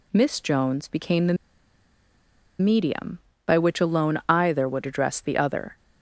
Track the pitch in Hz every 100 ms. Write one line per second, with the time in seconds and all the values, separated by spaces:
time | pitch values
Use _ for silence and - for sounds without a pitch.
0 | _ 196 277 - - 139 131 135 - 160
1 | - 170 175 175 _ _ _ _ _ _
2 | _ _ _ _ _ - 196 220 160 -
3 | - 180 _ _ - 165 170 - 175 165
4 | 156 151 - 170 175 143 131 131 135 135
5 | 135 - - - 143 - - - _ _